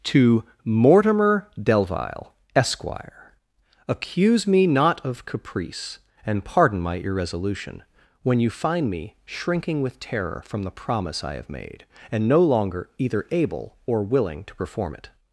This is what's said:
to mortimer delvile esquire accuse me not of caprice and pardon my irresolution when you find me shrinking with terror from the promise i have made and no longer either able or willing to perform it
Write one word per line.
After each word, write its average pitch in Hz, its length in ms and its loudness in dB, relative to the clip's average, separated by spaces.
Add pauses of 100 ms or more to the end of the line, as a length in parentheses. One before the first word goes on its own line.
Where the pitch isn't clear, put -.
to 117 380 4 (220)
mortimer 202 800 4 (140)
delvile 92 720 0 (220)
esquire - 800 -2 (520)
accuse 202 600 0
me 190 180 6
not 151 400 2
of 127 200 -6
caprice - 760 -8 (260)
and 104 180 -2
pardon 123 360 2
my 85 160 -2
irresolution 92 880 -6 (400)
when 123 160 2
you 117 100 2
find 160 400 -2
me 85 260 -8 (100)
shrinking 170 580 -4
with 127 160 -6
terror 95 460 -6
from 104 180 -6
the 92 80 -6
promise 95 520 -6
i 71 120 -8
have 64 140 -12
made 50 360 -14 (260)
and 110 160 0
no 147 140 4
longer 104 560 0
either 117 320 -4
able 101 560 -4
or 113 160 0
willing 101 440 -2
to - 100 -18
perform 92 400 -6
it - 160 -16 (240)